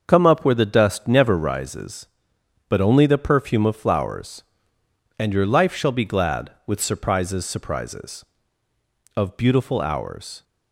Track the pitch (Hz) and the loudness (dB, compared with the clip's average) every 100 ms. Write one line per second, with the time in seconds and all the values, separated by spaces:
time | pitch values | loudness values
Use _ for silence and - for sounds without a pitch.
0 | - 180 170 156 139 117 104 113 104 - | 4 4 6 4 2 2 2 4 4 2
1 | - 127 117 90 78 67 69 58 50 - | 2 4 4 2 0 -4 -8 -12 -14 -16
2 | - _ _ _ _ _ _ 98 98 131 | -20 _ _ _ _ _ _ 0 4 4
3 | 147 143 - 143 - 110 107 107 113 82 | 4 2 2 -2 0 0 0 -2 -2 0
4 | 57 50 - - _ _ _ _ _ _ | -2 -8 -14 -20 _ _ _ _ _ _
5 | _ - 107 98 98 139 185 - 147 123 | _ -6 -2 0 2 2 0 -2 -4 -2
6 | 101 98 85 64 62 _ - 101 - 104 | -2 -2 -2 -4 -8 _ -6 -6 -4 -4
7 | - 95 90 95 - 98 - 69 60 - | -2 -2 -2 -6 -6 -10 -8 -8 -8 -14
8 | - - _ _ _ _ _ _ _ _ | -16 -18 _ _ _ _ _ _ _ _
9 | _ - 98 - 120 127 - 120 76 71 | _ -4 -4 0 2 2 0 -4 -4 -6
10 | 50 50 - - _ _ _ | -8 -14 -18 -20 _ _ _